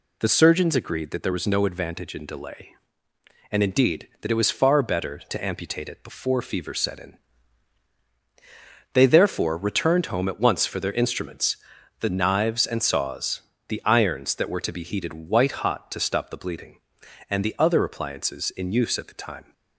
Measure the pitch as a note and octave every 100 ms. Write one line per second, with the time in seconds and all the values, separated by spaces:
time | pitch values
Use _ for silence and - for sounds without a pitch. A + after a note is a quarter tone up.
0 | _ _ A2 - E3 E3 F3 C#3 - D#2+
1 | D#2 D#2+ F#2+ F2+ - G2+ G2+ F2+ E2+ E2+
2 | F2+ E2 D2+ D2 C#2+ - - _ _ _
3 | _ _ _ _ _ G#2 G2+ A2+ A#2 D#2+
4 | - _ - A2+ A2 - C3+ D3 A#2 E2+
5 | D2 D2 - - G2+ F2 F2+ - D2+ -
6 | - - C3 B2+ - F#2+ D#2 C#2 - -
7 | C#2+ - _ _ _ _ _ _ _ _
8 | _ _ _ _ - - - - _ B2+
9 | C3 D#3 G3 - E2 E2 G2+ - D#3+ F3+
10 | - F2+ F#2+ F#2 A#2 F#2+ - F#2+ F#2+ A#2
11 | A#2+ - E2 - - - - - _ _
12 | A2 F#2 F#2 G2 A2+ A#2 - A#2 - D2+
13 | C2+ C2 - - _ _ - G#2 G#2 A#2
14 | G2 C#2 C#2 - G2+ F2+ - F2 E2 G2
15 | E2+ D#2+ D#2+ A2 C3+ - F#2 D2+ - -
16 | - D#2 - - F2+ E2 D#2+ - _ -
17 | - - - G2+ G#2 - E3 E3 F2+ -
18 | C#2+ C#2 - C#2+ - - F#2 A2+ A2+ -
19 | - - - C#2+ - _ _